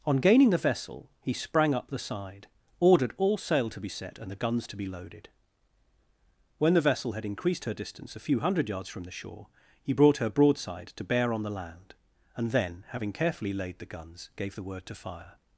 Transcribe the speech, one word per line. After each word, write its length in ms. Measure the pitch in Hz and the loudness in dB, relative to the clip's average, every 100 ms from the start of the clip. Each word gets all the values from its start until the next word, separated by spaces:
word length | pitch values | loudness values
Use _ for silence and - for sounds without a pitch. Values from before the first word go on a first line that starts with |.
On 140 | - 135 | 2 4
gaining 320 | 175 254 262 | 6 8 8
the 80 | 165 | 6
vessel, 540 | 147 113 - 65 - _ | 2 0 -6 -12 -14 _
he 120 | - | -4
sprang 420 | 120 - 160 156 | -4 0 2 4
up 160 | 127 - | 2 -2
the 80 | 135 | -10
side, 480 | - 104 95 101 - _ _ _ | -6 -8 -8 -14 -20 _ _ _
ordered 340 | 175 175 123 - | 6 6 4 0
all 200 | 190 214 | 0 0
sail 320 | - 151 117 | 0 0 0
to 100 | - | -6
be 100 | 95 | -8
set 280 | - 92 - | -8 -12 -10
and 140 | 101 | -10
the 40 | |
guns 300 | 98 117 120 - | -4 -2 -2 -4
to 80 | |
be 120 | 101 98 | -8 -8
loaded. 420 | 92 90 92 - _ _ _ _ _ _ _ _ _ _ _ _ _ | -8 -12 -16 -20 _ _ _ _ _ _ _ _ _ _ _ _ _
When 160 | 156 | 4
the 80 | 175 | 4
vessel 300 | 147 127 123 | 4 0 -4
had 140 | 104 | -6
increased 400 | 110 101 175 175 | -6 -2 -2 -2
her 80 | - | -4
distance 400 | 104 95 - - | -6 -10 -12 -14
a 60 | - | -12
few 180 | - 123 | -2 0
hundred 280 | 151 180 107 | 2 0 -2
yards 220 | 95 95 | -4 -8
from 140 | - | -12
the 80 | 90 | -12
shore, 360 | - 95 95 101 _ _ _ | -12 -14 -14 -20 _ _ _
he 100 | - | -4
brought 240 | 120 147 139 | 6 6 6
her 120 | 113 | 0
broadside 580 | 117 143 139 - 90 90 | 4 4 4 -4 -10 -12
to 80 | - | -12
bear 280 | 90 123 123 | -2 0 0
on 120 | 110 | 0
the 80 | 107 | -4
land, 420 | 101 85 85 - - _ _ _ - | -6 -8 -14 -20 -20 _ _ _ -6
and 160 | 117 | 0
then, 320 | 123 92 87 - | 0 -2 -8 -12
having 220 | 123 104 | -6 -6
carefully 420 | - 165 - 101 | -2 -4 -2 -4
laid 260 | 98 92 90 | -4 -6 -8
the 60 | |
guns, 440 | - 87 82 85 - - | -12 -12 -14 -18 -20 -8
gave 180 | 98 | -8
the 80 | 101 | -6
word 240 | 95 92 - | -8 -10 -10
to 80 | |
fire. 440 | 101 95 85 87 - _ | -12 -10 -12 -16 -20 _